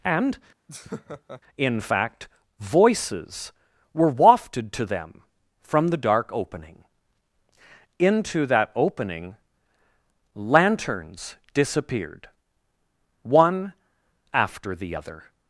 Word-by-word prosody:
And, 260 Hz, 0 st, -1 dB, 1.2 s
in 130 Hz, -5 st, -1 dB
fact, -, -, -3 dB, 0.3 s
voices 190 Hz, -, +1 dB, 0.4 s
were 160 Hz, 0 st, +3 dB
wafted 150 Hz, -, +4 dB
to 115 Hz, +1 st, -4 dB
them 90 Hz, -6 st, -9 dB, 0.4 s
from 155 Hz, +7 st, 0 dB
the 170 Hz, -, 0 dB
dark 115 Hz, -4 st, 0 dB
opening. 80 Hz, +1 st, -10 dB, 1.1 s
Into 185 Hz, -6 st, +1 dB
that 110 Hz, -5 st, +2 dB
opening 90 Hz, +1 st, -4 dB, 1.0 s
lanterns 115 Hz, -, 0 dB, 0.2 s
disappeared 145 Hz, -3 st, -3 dB, 0.9 s
one 170 Hz, -, +3 dB, 0.6 s
after -, -, -2 dB
the -, -, -10 dB
other. -, -, -12 dB
140 Hz, 80 wpm, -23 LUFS, -, 1.2 s, wafted